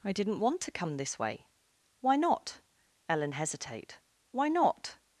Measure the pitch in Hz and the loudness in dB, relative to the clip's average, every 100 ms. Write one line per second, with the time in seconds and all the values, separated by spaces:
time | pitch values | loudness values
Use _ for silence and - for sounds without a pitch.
0 | 202 190 208 190 220 339 - - 165 143 | -2 0 0 2 2 0 -6 -4 -4 -2
1 | 139 - 110 113 - _ _ _ _ _ | -4 -2 -4 -4 -14 _ _ _ _ _
2 | 254 277 339 - - - _ _ _ _ | 2 4 4 2 -2 -16 _ _ _ _
3 | - 160 147 139 156 - - 110 - - | -2 0 0 -2 -4 -6 -10 -10 -12 -20
4 | _ _ _ 247 294 339 254 - - - | _ _ _ -2 2 4 4 2 -10 -14
5 | _ _ | _ _